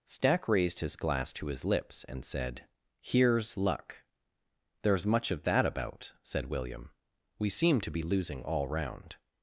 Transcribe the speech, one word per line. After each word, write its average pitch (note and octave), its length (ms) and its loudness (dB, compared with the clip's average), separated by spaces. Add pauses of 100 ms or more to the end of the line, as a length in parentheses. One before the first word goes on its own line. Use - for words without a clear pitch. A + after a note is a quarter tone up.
Stack - 420 2
raised F#2 320 4
his D#2 160 2
glass C#2 380 0
to - 140 -4
his C#2 160 -4
lips - 420 0
and - 200 -6
said, - 400 -4 (340)
"Here's A#2+ 560 2
luck." - 480 -2 (760)
"There's F#2+ 240 2
much A2+ 260 2
of D#2+ 120 -4
that G#2+ 220 2
about," B1 560 -4
said C2 260 -4
William. B1+ 440 -6 (480)
"We G#2+ 100 0
seem D#3 340 4
to - 80 -6
be D#2+ 120 -4
losing E2 420 -2
all C#2+ 240 -2
round. C#2 480 -6 (260)